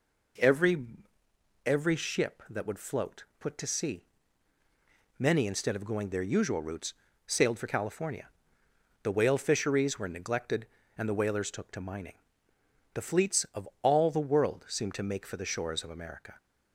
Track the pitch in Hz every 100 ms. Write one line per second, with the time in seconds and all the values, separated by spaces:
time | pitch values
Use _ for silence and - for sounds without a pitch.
0 | _ _ _ - 127 139 180 170 120 -
1 | - _ _ _ _ _ - 147 160 156
2 | - - 160 - - 107 98 101 - 127
3 | 90 - - _ 147 - - - 160 87
4 | _ _ _ _ _ _ _ _ _ _
5 | _ _ 147 170 104 95 - 101 101 107
6 | 101 92 95 180 190 90 78 80 - -
7 | _ _ - - 123 113 123 120 107 -
8 | 160 110 - _ _ _ _ _ _ _
9 | 110 101 117 139 - 147 147 139 139 -
10 | 95 87 101 120 - 113 113 _ _ -
11 | 110 104 107 104 98 - - 101 95 101
12 | 82 - _ _ _ _ _ _ _ -
13 | - 170 196 - - 107 95 _ 135 147
14 | 165 151 143 147 117 78 - - 104 92
15 | 101 98 - 95 95 - 82 80 82 82
16 | 82 76 - - _ _ _